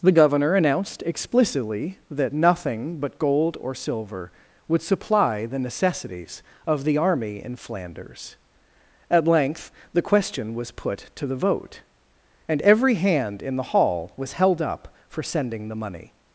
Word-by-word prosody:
The 185 - +8
Governor 150 0 +6
announced 165 0 +1
explicitly 170 - 0
that 140 -3 -2
nothing 165 -2 +1
but 145 -1 -6
gold 150 +2 +2
or 130 +1 -6
silver 100 -7 -6 0.4
would 165 0 +2
supply 165 - +1
the 135 +4 -5
necessities 125 - -3 0.2
of 150 -3 0
the 150 -1 +3
army 130 - 0
in 125 0 -9
Flanders. 90 -7 -11 0.7
At 170 -2 +5
length 160 -2 +2 0.2
the 175 - +3
question 180 - +1
was 120 0 -6
put 100 - -7
to 145 - -5
the 135 - -3
vote; 130 - -2 0.7
and 155 -2 0
every 225 +5 +7
hand 150 - 0
in 135 -1 -3
the 130 0 -5
Hall 85 0 +2
was 135 0 -6
held 185 -2 +3
up 155 - -5
for 155 - -7
sending 115 -8 -4
the 110 0 -7
money. 100 -6 -9
145 Hz, 150 wpm, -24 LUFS, 115-170 Hz, 0.7 s, The